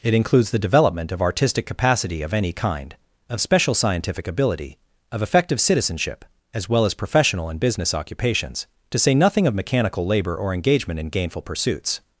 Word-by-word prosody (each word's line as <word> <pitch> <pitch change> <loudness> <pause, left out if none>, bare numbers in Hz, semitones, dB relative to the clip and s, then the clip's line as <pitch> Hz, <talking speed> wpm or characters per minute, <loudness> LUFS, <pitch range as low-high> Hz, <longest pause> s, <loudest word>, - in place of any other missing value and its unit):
It 115 -1 +2
includes 115 0 +4
the 115 - -1
development 85 -5 +3
of 90 0 -6
artistic 115 +7 0
capacity 100 -11 0
of 75 - -7
any 100 -6 -1
kind, 75 -6 -5 0.3
of 120 -2 -6
special 155 - +3
scientific 95 -7 -1
ability, - - -3 0.3
of 110 - -6
effective 175 +11 +2
citizenship, 85 - 0 0.3
as 110 -5 -5
well 115 -1 +3
as 100 - -1
professional 100 - +1
and 80 0 -8
business 95 -6 0
occupations, 110 +9 -3 0.2
to - - -2
say 140 - +5
nothing 195 +7 +4
of 135 - +1
mechanical 110 -3 -1
labor 95 -4 -1
or 95 +3 -4
engagement 90 - 0
in 80 0 -7
gainful 90 0 -5
pursuits. - - -3
105 Hz, 170 wpm, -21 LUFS, 85-125 Hz, 0.3 s, say